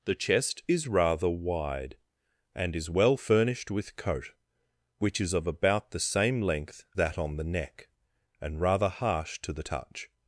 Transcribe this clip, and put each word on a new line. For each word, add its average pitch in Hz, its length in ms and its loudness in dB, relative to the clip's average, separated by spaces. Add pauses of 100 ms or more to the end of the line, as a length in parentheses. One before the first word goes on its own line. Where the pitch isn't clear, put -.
The 98 100 0
chest - 520 0
is 170 200 0
rather 87 420 4
wide, 80 680 -4 (580)
and 87 200 -4
is 80 140 -4
well 107 280 4
furnished 113 520 2
with 101 260 -4
coat, - 380 -4 (640)
which 104 240 0
is 92 120 0
of 82 140 0
about 98 440 2
the 87 80 -6
same 113 420 0
length 78 540 -2
that 82 240 0
on 76 180 -4
the 78 80 -4
neck, 82 440 -6 (520)
and 76 200 -6
rather 95 280 2
harsh 92 520 -2
to - 120 -8
the - 100 -8
touch. - 500 -8 (180)